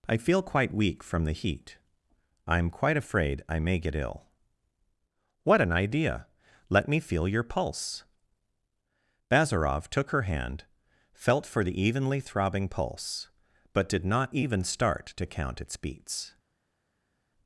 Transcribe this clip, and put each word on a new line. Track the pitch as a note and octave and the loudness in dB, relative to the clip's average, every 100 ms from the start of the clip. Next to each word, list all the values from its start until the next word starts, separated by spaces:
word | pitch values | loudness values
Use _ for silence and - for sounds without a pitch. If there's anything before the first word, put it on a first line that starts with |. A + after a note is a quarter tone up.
| - | 2
I | A2+ | 0
feel | - F#3+ | 4 2
quite | F#3 C#3+ B2 | 2 0 2
weak | G2 G#2 - | 2 2 0
from | - E2+ | -4 0
the | D#2 | 0
heat. | D#2 G#2 C#2 - - _ _ _ _ _ _ - | 0 -2 -4 -10 -20 _ _ _ _ _ _ 0
I'm | E2+ E2+ | 2 2
quite | - C#3 D3+ | 0 0 0
afraid | - G#2 D2 C#2 - | 0 0 0 -2 -4
I | D#2+ | -2
may | D#2+ F#2 | 0 0
get | D#2+ | 0
ill." | D2+ A#1+ - _ _ _ _ _ _ _ _ _ _ _ _ | -4 -6 -8 _ _ _ _ _ _ _ _ _ _ _ _
"What | - G#3 | 4 4
an | G2 | 6
idea! | E2+ G2+ C#3 D3+ A1+ - _ _ _ _ | 2 2 0 -2 -4 -10 _ _ _ _
Let | G2 - | 2 4
me | D3+ | -2
feel | - E2 F2+ | 0 0 0
your | A2 | 0
pulse." | A#2 F#3 F3+ - - - - _ _ _ _ _ _ _ _ _ _ _ _ | -2 -2 -2 -4 -8 -10 -16 _ _ _ _ _ _ _ _ _ _ _ _
Bazarov | C3 D#3 F#2 D2 C#2+ - | 4 4 2 2 0 -2
took | - C#3 | -4 0
her | D3 | -2
hand, | F#2+ D2+ A#1+ C#2 - _ _ _ _ | 0 -2 -4 -8 -14 _ _ _ _
felt | _ - C3+ | _ 2 2
for | - A#2 | 2 0
the | F#2 F#2 | 0 2
evenly | G2+ C3 C3 C#3 | 2 2 0 -2
throbbing | - G2+ G2 G2 F#2+ | -2 -2 0 0 -4
pulse | - C2 - - - - _ _ _ _ | -4 -4 -6 -10 -10 -12 _ _ _ _
but | G2 F#2+ | -2 0
did | G2 | 0
not | F2+ A#2 C3+ | 0 0 0
even | B2 B2+ G#2 | -2 0 -2
start | F2+ - A#2 D2 - | -2 0 0 -2 -8
to | - F#2 | -8 -6
count | - C2+ A#1 | -4 -6 -6
its | - - | -12 -8
beats. | D#2 - - - - _ _ _ _ _ _ _ _ _ _ _ | -8 -10 -10 -10 -10 _ _ _ _ _ _ _ _ _ _ _